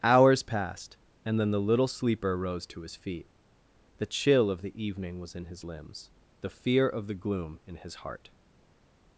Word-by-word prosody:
Hours 130 Hz, +3 st, +8 dB
passed, 100 Hz, -8 st, -6 dB, 0.3 s
and 110 Hz, 0 st, -1 dB
then 105 Hz, -1 st, +1 dB
the 100 Hz, -1 st, 0 dB
little 115 Hz, +6 st, +3 dB
sleeper 110 Hz, -7 st, -1 dB
rose 90 Hz, -1 st, -5 dB
to 85 Hz, -, -14 dB
his 80 Hz, -, -12 dB
feet. 90 Hz, -5 st, -10 dB, 0.7 s
The -, -, -4 dB
chill 135 Hz, -7 st, +4 dB
of 95 Hz, -1 st, -5 dB
the 105 Hz, +3 st, -9 dB
evening 95 Hz, -4 st, -7 dB
was 85 Hz, -1 st, -13 dB
in 90 Hz, 0 st, -10 dB
his 90 Hz, 0 st, -15 dB
limbs, 80 Hz, -2 st, -14 dB, 0.3 s
the -, -, -6 dB
fear 130 Hz, +1 st, +2 dB
of 110 Hz, -4 st, -7 dB
the 105 Hz, -, -5 dB
gloom 90 Hz, -4 st, -6 dB
in 90 Hz, -, -14 dB
his 80 Hz, -, -14 dB
heart. -, -, -13 dB
100 Hz, 185 wpm, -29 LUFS, 90-115 Hz, 0.7 s, Hours